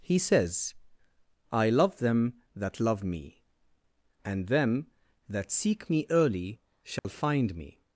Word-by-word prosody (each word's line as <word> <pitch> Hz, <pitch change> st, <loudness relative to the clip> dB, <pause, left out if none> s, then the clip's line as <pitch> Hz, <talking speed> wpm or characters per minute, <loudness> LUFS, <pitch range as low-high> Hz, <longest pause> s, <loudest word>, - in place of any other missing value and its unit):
He 180 Hz, -, +2 dB
says," 90 Hz, -, +2 dB, 0.8 s
I 110 Hz, -1 st, +3 dB
love 190 Hz, -, +4 dB
them 120 Hz, 0 st, +2 dB, 0.2 s
that 95 Hz, -1 st, -6 dB
love 110 Hz, -3 st, +1 dB
Me, 85 Hz, -6 st, -8 dB, 0.8 s
and 95 Hz, -2 st, -4 dB
them 135 Hz, +1 st, +2 dB, 0.4 s
that 100 Hz, -1 st, -5 dB
seek 215 Hz, -3 st, 0 dB
Me 155 Hz, -2 st, +1 dB
early 110 Hz, -, +2 dB, 0.2 s
shall 100 Hz, -, -7 dB
find 135 Hz, -1 st, 0 dB
Me." 80 Hz, -4 st, -15 dB
115 Hz, 130 wpm, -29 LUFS, 95-145 Hz, 0.8 s, love